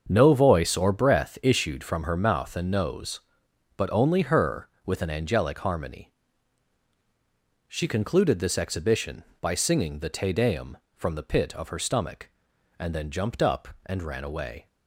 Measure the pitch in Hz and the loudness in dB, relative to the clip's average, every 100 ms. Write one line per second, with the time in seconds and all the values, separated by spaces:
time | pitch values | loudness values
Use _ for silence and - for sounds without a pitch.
0 | - 95 147 131 139 90 82 - 95 95 | 2 6 8 8 8 6 4 2 0 2
1 | 135 92 67 - 131 120 80 71 - 85 | 4 4 0 -2 2 2 0 -6 -6 -4
2 | 73 85 107 78 - 90 90 98 78 - | -2 0 0 0 -4 -6 -2 -2 -2 -6
3 | - - _ _ _ _ _ - - 202 | -10 -12 _ _ _ _ _ -4 0 4
4 | 143 180 131 151 76 53 - _ - 92 | 4 2 2 2 2 -2 -12 _ -4 -2
5 | 82 76 80 113 78 - 98 85 67 - | -2 -4 0 0 0 -4 -4 -4 -6 -12
6 | - _ _ _ _ _ _ _ _ _ | -20 _ _ _ _ _ _ _ _ _
7 | _ _ _ _ _ _ _ - 156 107 | _ _ _ _ _ _ _ -6 -2 -2
8 | 104 175 185 95 92 - 85 - 82 110 | 2 2 4 2 0 -2 -4 -4 0 0
9 | - 67 - _ 82 87 - 165 80 73 | -2 -12 -18 _ -4 -2 0 0 0 -4
10 | 80 - 98 90 120 78 65 - _ _ | -8 -4 -2 2 0 0 -8 -16 _ _
11 | 92 78 - 139 - - 127 - - 127 | -4 -4 -2 -2 -2 -6 -8 -6 -2 -2
12 | 85 - - _ _ _ _ _ 87 80 | -2 -10 -20 _ _ _ _ _ -6 -4
13 | 76 78 104 - 143 67 - - - 95 | -4 -4 -4 0 0 0 -8 -18 -8 -6
14 | 82 65 71 78 62 58 _ _ | -6 -8 -8 -8 -8 -12 _ _